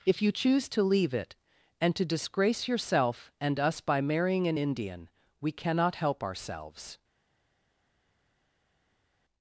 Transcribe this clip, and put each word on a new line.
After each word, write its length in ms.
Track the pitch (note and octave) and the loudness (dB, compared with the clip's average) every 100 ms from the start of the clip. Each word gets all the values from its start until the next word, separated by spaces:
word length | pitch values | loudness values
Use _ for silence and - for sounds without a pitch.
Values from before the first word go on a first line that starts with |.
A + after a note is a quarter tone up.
If 160 | - F3+ | 2 4
you 120 | G#3 | 2
choose 400 | - B3+ C4+ - | 2 2 2 0
to 120 | - | 0
leave 300 | F#3+ G3 E3 | 4 4 4
it, 240 | B2 F#2 - _ _ _ _ | 0 -6 -14 _ _ _ _
and 160 | E3+ | 0
to 120 | E3+ E3+ | 2 -2
disgrace 640 | D#3+ - - G3 A#3 - | -2 -4 0 0 0 -2
yourself 640 | A#3+ - D#3+ B2 - - _ | -4 0 2 2 -2 -16 _
and 220 | D3 C#3 | -2 0
us 220 | D3 - | 0 -2
by 180 | - C#3 | -2 0
marrying 460 | C#3 D#3 F3+ F#3 F3 | 0 0 0 0 0
an 120 | D#3 | 0
Indian, 540 | C#3+ B2+ G2+ F2 E2+ _ _ _ | -2 -2 -6 -8 -14 _ _ _
we 120 | D3+ | -6
cannot 440 | - F3 E3 F3 | -4 -2 2 0
help 280 | - D#3 C#3 | 0 -2 -2
ourselves." 760 | G2 F#2 - E2 D#2 D#2 - - _ _ _ _ _ _ _ _ _ _ _ _ _ _ _ _ _ _ _ _ _ _ _ _ | -6 -8 -10 -10 -12 -16 -18 -18 _ _ _ _ _ _ _ _ _ _ _ _ _ _ _ _ _ _ _ _ _ _ _ _